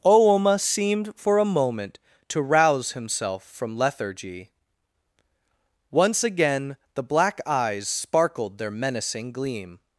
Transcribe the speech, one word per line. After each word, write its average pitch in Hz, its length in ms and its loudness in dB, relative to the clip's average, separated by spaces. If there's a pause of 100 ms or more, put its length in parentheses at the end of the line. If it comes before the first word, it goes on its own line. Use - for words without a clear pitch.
Ooma 202 560 6
seemed 208 560 -2
for 208 220 0
a 208 80 4
moment 127 540 -2 (300)
to 156 120 -2
rouse 143 500 4
himself 107 520 -6
from 113 340 -8
lethargy. 98 720 -4 (1400)
Once 196 320 2
again 143 540 -2 (160)
the 135 100 -6
black 165 420 0
eyes 113 420 -2
sparkled 123 720 -2
their 107 140 -6
menacing 120 600 -6
gleam. 113 480 -10 (180)